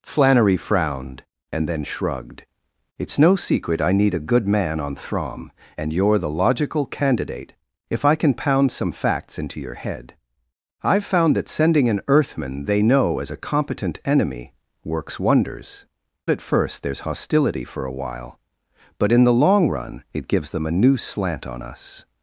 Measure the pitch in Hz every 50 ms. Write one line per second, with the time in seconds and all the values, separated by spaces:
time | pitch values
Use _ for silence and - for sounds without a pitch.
0 | _ - - 156 139 135 135 123 110 101 92 90 - - 107 92 82 76 69 65
1 | 65 67 65 69 _ _ _ _ _ _ - 80 78 78 82 76 76 - - -
2 | 98 82 71 64 60 60 64 - - _ _ _ _ _ _ _ _ _ _ -
3 | 92 - - - 147 175 196 180 - - 151 98 - - 82 78 78 85 95 98
4 | 104 104 87 82 76 78 120 123 104 98 104 107 92 78 80 78 73 71 71 -
5 | - - 107 92 78 67 57 - 82 71 _ _ - - _ - 78 78 78 87
6 | 98 104 107 101 85 76 76 82 92 110 127 127 151 131 - 156 143 - - -
7 | 143 139 131 101 76 - 62 64 65 - _ _ _ _ _ _ _ _ 117 113
8 | - 147 156 - - 147 123 - - 151 135 135 139 127 - - 110 90 80 -
9 | - 120 85 73 - _ - - 76 73 - 80 67 64 62 - - 113 85 64
10 | 62 64 _ _ _ _ _ _ _ _ _ _ _ _ _ _ - 117 160 208
11 | 202 - - 175 165 160 127 101 - - - - 156 165 160 156 127 120 107 95
12 | - - 139 156 147 - - 80 71 67 67 71 71 87 104 104 107 113 131 139
13 | 113 87 78 67 71 71 78 - - - - 147 147 - - - 104 87 80 -
14 | _ 139 143 143 104 71 64 60 62 - _ _ _ _ _ _ _ 80 80 80
15 | 76 - - - 92 107 - 131 98 65 57 57 - - - - - _ _ _
16 | _ _ _ _ _ - 151 - - - 156 113 80 71 - - - 73 67 -
17 | - 78 76 - - - 151 156 147 104 76 67 60 - - 71 67 65 67 67
18 | 67 64 60 60 62 60 - _ _ _ _ _ _ _ _ _ _ _ _ _
19 | 104 101 117 123 123 123 120 120 143 175 202 208 175 107 76 65 58 55 57 71
20 | _ _ - 78 67 - 104 92 76 - - 80 78 80 82 90 110 135 139 123
21 | - - - 110 95 90 80 69 - 65 60 62 58 60 - - - - - -
22 | - _ _ _